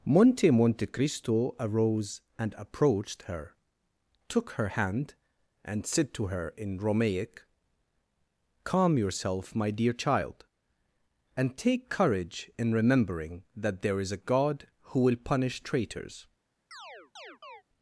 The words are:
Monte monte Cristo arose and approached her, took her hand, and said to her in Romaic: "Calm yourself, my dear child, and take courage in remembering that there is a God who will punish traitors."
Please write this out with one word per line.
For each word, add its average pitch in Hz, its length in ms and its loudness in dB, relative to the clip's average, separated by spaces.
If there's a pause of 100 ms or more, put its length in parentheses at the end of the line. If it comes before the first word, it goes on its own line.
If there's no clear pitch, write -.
Monte 208 440 6
monte 117 380 4
Cristo 123 720 0
arose 110 600 0 (180)
and 110 180 -4
approached 104 680 0
her, 82 300 -10 (720)
took 233 240 -2
her 104 180 -2
hand, 104 480 -2 (500)
and 107 200 -6
said - 300 -2
to 104 140 -4
her 87 220 -6
in 98 280 -8
Romaic: 107 640 -2 (1200)
"Calm 180 340 2
yourself, 95 600 -2
my 104 160 0
dear 113 200 0
child, 113 540 -2 (920)
and 131 200 -2
take 254 320 -2
courage 95 680 -2
in 117 140 0
remembering 95 720 2 (140)
that 101 260 -4
there 98 160 0
is 98 140 -4
a 98 120 -8
God 143 440 0 (240)
who 131 80 2
will 123 160 4
punish 127 480 -2
traitors." - 640 -6 (1500)